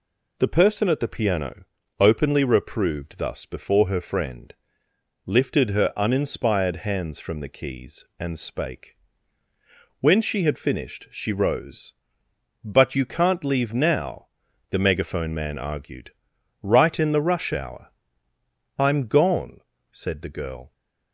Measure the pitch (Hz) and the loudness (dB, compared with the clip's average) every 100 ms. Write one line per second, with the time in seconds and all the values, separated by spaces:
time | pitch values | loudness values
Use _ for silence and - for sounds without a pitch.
0 | _ _ _ _ 131 - 196 - 196 156 | _ _ _ _ 0 4 4 4 0 0
1 | 117 - 104 85 69 - - _ _ _ | -4 -2 0 0 -4 -10 -20 _ _ _
2 | 101 113 147 147 127 110 - - 92 73 | 4 4 2 2 4 2 2 -2 -2 -2
3 | 69 - 71 57 - 76 - 101 95 92 | -8 -6 -6 -6 -12 -12 0 2 4 0
4 | - 98 73 60 58 - _ _ _ _ | -2 -4 -4 -8 -18 -20 _ _ _ _
5 | _ _ - 107 139 - 113 101 98 - | _ _ 0 0 2 0 2 2 0 2
6 | 107 131 143 - 117 104 92 85 107 98 | 0 0 -2 -2 0 2 0 -2 -4 -2
7 | 82 76 - 78 71 - 73 64 64 - | -4 -8 -8 -8 -8 -8 -10 -10 -14 -18
8 | - _ 87 80 - - 69 62 - _ | -20 _ -6 -6 -8 -6 -8 -8 -20 _
9 | _ _ _ _ _ _ _ - _ _ | _ _ _ _ _ _ _ -20 _ _
10 | 139 202 - 208 165 131 147 98 64 - | 4 4 2 0 0 0 -2 -2 -6 -14
11 | - - - 98 92 67 65 67 - _ | -16 -8 -6 0 0 0 -6 -14 -14 _
12 | _ _ _ _ _ _ 110 113 131 135 | _ _ _ _ _ _ 2 4 4 2
13 | 127 - 175 180 139 135 117 117 160 123 | -2 0 0 2 -2 0 0 0 0 0
14 | 67 53 _ _ _ _ _ 92 98 92 | -4 -10 _ _ _ _ _ 2 2 2
15 | 90 87 80 80 76 71 69 76 73 65 | 0 -2 -2 -2 -4 -6 -6 -8 -10 -16
16 | - _ _ _ _ _ 98 117 160 - | -18 _ _ _ _ _ 4 6 6 2
17 | 156 151 156 175 - 73 64 60 - _ | 0 2 0 -2 -4 -6 -8 -14 -18 _
18 | _ _ _ _ _ _ _ - 139 147 | _ _ _ _ _ _ _ -2 0 0
19 | 120 143 180 139 65 - _ _ _ - | 2 4 4 2 -4 -14 _ _ _ -8
20 | - 78 80 71 67 64 64 _ _ _ | -6 -6 -8 -8 -8 -10 -16 _ _ _
21 | _ | _